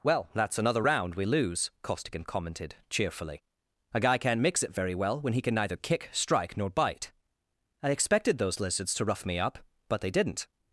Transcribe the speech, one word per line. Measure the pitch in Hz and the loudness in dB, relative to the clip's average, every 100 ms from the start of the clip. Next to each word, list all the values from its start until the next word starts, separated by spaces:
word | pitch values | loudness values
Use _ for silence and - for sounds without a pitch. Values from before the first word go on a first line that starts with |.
"Well, | 143 156 - | 2 0 0
that's | 110 107 - | 0 0 2
another | 113 117 | 2 4
round | 127 147 90 | 4 2 0
we | 87 | -2
lose," | 98 156 101 85 - _ | 2 2 2 -2 -6 _
Costigan | - 92 - 82 | -4 -4 -4 -8
commented, | 82 95 85 82 78 - _ | -4 -4 -4 -8 -10 -12 _
cheerfully. | - 95 - 80 73 _ _ _ _ _ | 0 0 -2 -10 -10 _ _ _ _ _
"A | 117 | 2
guy | 123 127 | 2 4
can't | 131 117 | 2 2
mix | 147 - | 2 0
it | - | -4
very | 95 92 | -2 -2
well | 90 98 139 | 0 0 0
when | 143 | 0
he | 120 | 0
can | 123 | 0
neither | 113 101 | 0 -2
kick, | 90 - 165 - | -4 -2 -2 -2
strike, | - - 139 87 | -6 0 0 0
nor | - 98 | -4 -2
bite. | 156 131 - - _ _ _ _ _ _ _ | 2 0 -2 -14 _ _ _ _ _ _ _
I | 143 | -2
expected | 143 - 208 233 135 | 0 2 4 4 2
those | 98 - | 0 0
lizards | 95 - 95 | -2 -2 -4
to | - | -2
rough | 107 101 | 0 0
me | 95 87 | -2 0
up, | 101 - - _ _ | -2 -4 -20 _ _
but | 110 | -2
they | 92 | 0
didn't." | 170 170 - - _ _ | 0 0 -4 -12 _ _